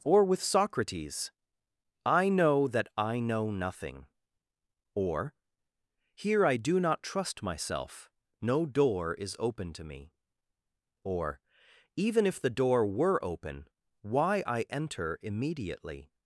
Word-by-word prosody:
Or 205 +1 +8
with 185 -2 +2
Socrates: 95 - 0 0.7
"I 180 +4 +5
know 150 -7 +5
that 120 -4 0
I 110 +3 0
know 110 -2 -1
nothing." 90 -9 -7 0.9
Or: 95 -4 -2 0.8
"Here 210 0 +3
I 125 - +4
do 160 +11 +2
not 165 -4 +1
trust 195 -2 -4
myself, 65 - -6 0.3
no 130 +9 +2
door 130 - +2
is 100 0 -7
open 100 -8 -4
to 80 - -12
me." 70 -3 -15 0.9
Or: 90 -3 -4 0.6
"Even 225 +4 +3
if 190 - 0
the 135 - +1
door 125 0 +3
were 155 - +2
open, 70 -5 -8 0.3
why 155 - +2
I 120 -1 -1
enter 145 +3 -4
immediately?" 105 - -6
120 Hz, 120 wpm, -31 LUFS, -, 0.9 s, Or